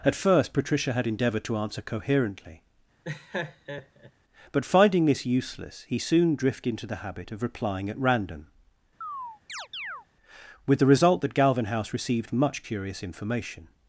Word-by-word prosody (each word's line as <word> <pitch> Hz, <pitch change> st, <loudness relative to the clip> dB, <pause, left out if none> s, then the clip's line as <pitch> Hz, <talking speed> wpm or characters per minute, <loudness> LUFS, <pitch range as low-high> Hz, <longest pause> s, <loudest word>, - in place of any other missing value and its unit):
At -, -, +3 dB
first 185 Hz, -9 st, +4 dB
Patricia 140 Hz, -1 st, 0 dB
had 125 Hz, 0 st, -1 dB
endeavoured 115 Hz, -1 st, -1 dB
to 115 Hz, -, -3 dB
answer 105 Hz, 0 st, -5 dB
coherently; 105 Hz, -, -3 dB, 1.9 s
but 140 Hz, -, 0 dB
finding 185 Hz, -3 st, +6 dB
this 140 Hz, -3 st, +2 dB
useless, 125 Hz, 0 st, -4 dB
he 120 Hz, -, -3 dB
soon 165 Hz, -1 st, +3 dB
drifted 130 Hz, -2 st, -1 dB
into 110 Hz, -, -7 dB
the -, -, -6 dB
habit 90 Hz, -, -11 dB
of 110 Hz, +1 st, -8 dB
replying 100 Hz, -4 st, -4 dB
at 110 Hz, -, -9 dB
random, 100 Hz, -, 0 dB, 2.2 s
with 140 Hz, -1 st, +4 dB
the 135 Hz, -, +5 dB
result 170 Hz, +6 st, +7 dB
that 140 Hz, -, -3 dB
Galvin 135 Hz, -4 st, +4 dB
House 110 Hz, 0 st, -4 dB
received 120 Hz, -2 st, -3 dB
much 140 Hz, +4 st, 0 dB
curious 95 Hz, -3 st, -8 dB
information. 100 Hz, -2 st, -7 dB
120 Hz, 140 wpm, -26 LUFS, 105-140 Hz, 2.2 s, result